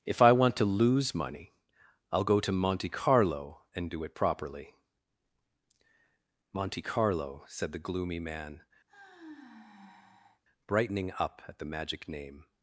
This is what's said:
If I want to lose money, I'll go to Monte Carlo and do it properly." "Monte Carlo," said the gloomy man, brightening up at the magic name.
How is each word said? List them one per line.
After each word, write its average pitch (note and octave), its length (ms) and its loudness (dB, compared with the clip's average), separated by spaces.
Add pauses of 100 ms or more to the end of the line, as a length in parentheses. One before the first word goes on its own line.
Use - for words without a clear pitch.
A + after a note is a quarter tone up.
If - 160 -6
I A#2+ 120 10
want B2+ 240 4
to A2+ 100 2
lose A#2 480 2
money, C#2+ 380 -6 (600)
I'll F#2 120 2
go G#2 160 4
to G2+ 120 -2
Monte F#2+ 380 0
Carlo E2 720 2 (140)
and F2 160 -6
do D#2+ 120 -6
it D#2 120 -10
properly." D2 640 -2 (1800)
"Monte F#2+ 260 -4
Carlo," D#2+ 680 -2
said D#2 260 -6
the D#2 120 -10
gloomy F2 340 -4
man, D#2 420 -10 (2000)
brightening G2 500 0
up - 300 -2
at - 120 -18
the D#2 120 -8
magic D#2 380 -8
name. D2 380 -12 (140)